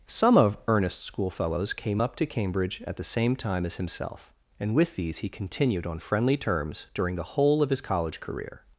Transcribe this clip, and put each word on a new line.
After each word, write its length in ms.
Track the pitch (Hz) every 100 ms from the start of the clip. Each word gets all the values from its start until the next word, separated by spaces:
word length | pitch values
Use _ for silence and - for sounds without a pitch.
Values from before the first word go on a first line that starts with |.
| -
Some 300 | - 226 220
of 200 | 107 101 -
Ernest's 380 | 107 92 -
schoolfellows 680 | - - 92 - 82 82 101
came 280 | - 110 101
up 160 | 120 -
to 100 | 147
Cambridge 560 | - 98 92 92 - -
at 100 | -
the 80 |
same 320 | - 113 117 127
time 300 | 110 92 87
as 100 | -
himself, 560 | 90 - - - - _ _ _
and 160 | 107
with 200 | 117 170
these 240 | - 85 80
he 100 | 98
continued 580 | - 95 - 139 95 87
on 120 | 82
friendly 400 | - 107 123 139
terms 500 | 117 85 76 - -
during 220 | - 90
the 180 | 90 85
whole 300 | - 143 151
of 80 | 139
his 100 | 135
college 400 | - 92 82 -
career. 440 | - - - - _